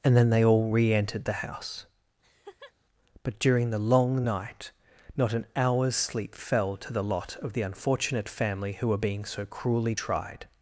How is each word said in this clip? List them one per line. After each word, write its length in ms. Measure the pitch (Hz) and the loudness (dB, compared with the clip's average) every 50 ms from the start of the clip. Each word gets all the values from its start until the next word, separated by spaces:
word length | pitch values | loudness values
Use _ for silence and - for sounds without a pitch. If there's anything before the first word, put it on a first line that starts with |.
| - | 6
And 140 | - 123 | 6 6
then 120 | 120 120 117 | 6 6 6
they 140 | 113 113 113 | 6 6 6
all 280 | 113 113 110 113 110 | 6 6 6 4 2
re 240 | 110 117 117 110 | 2 2 4 4
entered 320 | 110 107 104 104 - 104 - | 4 2 0 0 -4 -6 -4
the 200 | - 101 - - | -4 -4 -4 -6
house. 420 | 113 - - - - - - - _ _ _ _ _ _ _ _ _ _ _ _ 403 - _ 554 508 _ _ _ _ _ _ _ _ _ - | -8 -10 -10 -12 -12 -14 -14 -16 _ _ _ _ _ _ _ _ _ _ _ _ -20 -20 _ -20 -20 _ _ _ _ _ _ _ _ _ -8
But 160 | _ 131 104 - | _ -8 -6 0
during 320 | - 135 123 120 120 117 | 2 4 4 4 2 0
the 80 | 110 104 | -2 -2
long 460 | 104 113 127 127 127 123 131 131 | 2 4 4 4 4 4 0 0
night 480 | 123 120 104 92 98 110 - _ - - _ _ _ _ _ - _ - - | 0 0 -2 -2 -4 -8 -14 _ -18 -18 _ _ _ _ _ -20 _ -10 -2
not 160 | - 123 104 | 0 0 0
an 140 | 113 117 - - _ | 0 -4 -4 -4 _
hour's 400 | 139 127 127 123 127 131 131 120 | 0 0 2 2 2 0 0 0
sleep 400 | - - - - 117 104 - - | -2 -4 -4 -4 -6 -6 -6 -12
fell 420 | - - - 135 113 98 98 98 | -16 -4 0 0 2 2 0 -4
to 160 | 95 - - | -6 -10 -6
the 100 | 120 107 | -4 -2
lot 340 | 98 101 101 90 - - - - | 0 0 -2 -2 -4 -8 -12 -8
of 120 | - 123 | -8 -6
the 100 | 104 120 | -4 -2
unfortunate 640 | 104 92 92 - - 139 135 127 - - 135 113 104 - | -4 -4 -6 -4 0 0 0 0 0 -2 -2 -4 -4 -6
family 440 | - - 120 104 98 95 101 101 | -4 -2 -2 -2 -2 -2 -4 -6
who 160 | 98 - 127 117 | -4 -2 0 0
were 80 | 107 | 0
being 280 | 101 113 104 98 101 104 | 0 0 -2 -2 -4 -6
so 200 | - - - 101 | -8 -8 -8 -10
cruelly 500 | - - - - 127 117 117 113 117 110 | -10 -10 -4 -2 0 0 2 0 0 -2
tried. 540 | - - - 98 80 - - - - - - _ _ | -2 -2 -2 -4 -4 -4 -8 -14 -14 -18 -20 _ _